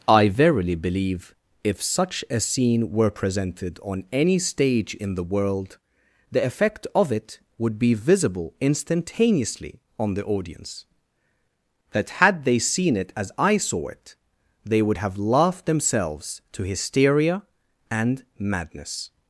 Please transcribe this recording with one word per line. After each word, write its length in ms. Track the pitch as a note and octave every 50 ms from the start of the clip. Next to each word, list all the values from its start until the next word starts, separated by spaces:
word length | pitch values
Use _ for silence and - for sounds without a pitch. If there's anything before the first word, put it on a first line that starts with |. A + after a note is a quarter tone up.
| _
I 220 | - A2 G#2+ G#2+ G#2
verily 460 | G2 A#2+ D3 F3 D#3 G#2+ F2+ F2+ F2
believe 600 | E2 E2 F#2 F2+ F#2+ F#2+ F#2 F#2 F2 - - _ _ _ _ _ _
if 200 | - G#2 G2 -
such 420 | - - - - F#3 F3+ - - - _
a 100 | C3 A2+
scene 500 | - - - C3+ B2+ A#2+ A#2 A#2 A#2 E2
were 200 | G#2 A2 A2 G#2+
presented 680 | - - - G2 F#2 G2+ F#2+ F#2 F2 - G2 F2+ E2+ -
on 220 | - G2+ G2 F#2+ F#2 _
any 260 | B2+ C3+ D#3 F3+ F#3+ F3+
stage 560 | F3+ - - - C#3+ C3+ B2+ A2+ G2+ - -
in 200 | - G#2 G2+ F#2+
the 100 | F2+ F2+
world 540 | E2+ G2 G2+ G2+ G2 G2 G2 F#2+ F#2+ - _ _ _ _ _ _ _ _ _ _ _
the 100 | - B2+
effect 440 | G2 - - - G#3 G#3+ - - - - _
of 160 | F#3 G3+ C#3
it 280 | A2+ A2 _ - - _ _ _ _
would 220 | - A2+ A#2 A2 G#2+
be 160 | B2 A#2+ A#2
visible 600 | G#2 G#2+ D3 F#3+ G3 E3 A2 F2+ F#2 E2 D#2 _ _
instantaneously 1200 | C3+ C#3 D3 - - - E3 E3+ E3 - - - A3+ A#3+ G#3+ D3 A2+ - - - - - - _ _ _ _ -
on 160 | A2 G#2 F#2+
the 100 | G2+ G2+
audience; 600 | - G#2 G2 F#2 F2 - - - - - - - _ _ _ _ _ _ _ _ _ _ _ _ _ _ _ _ _ _ _ _ _
that 200 | - G#2+ G2+ - - -
had 240 | F3+ G3+ G3 D#3+ C3+
they 160 | C3+ B2 A#2
seen 340 | - - - - F3+ E3+ A#2+
it 160 | F#2+ F#2 - _
as 160 | A2 G2+ - -
I 200 | - D3 G3 G#3+
saw 320 | G3 - - - F2+ D2 C#2
it, 260 | - _ _ - - _ _ _ _ _ _ _ _ _ _
they 180 | G#2 A2 A2
would 160 | G#2+ G#2 G#2+
have 220 | F#2 G#2+ G2+ F#2+
laughed 480 | G2 G2+ G#2+ A#2+ C#3 E3 F#3 F3+ - _
themselves 760 | - D#3+ D3+ - - - A2+ F2+ D#2 D2+ D2 - - - - _ _
to 120 | - - G2
hysteria 800 | F#2 G2 - - - - C#3 C3+ C#3 C#3+ D3+ D3+ E3 F3+ G3+ - _ _ _ _ _ _ _ _ _
and 360 | A#2 A2 A2+ A#2+ C3 C3 - _ _
madness. 720 | _ G2+ G2+ G2 F2+ E2 D#2 - D2 D2 - - - - - _ _ _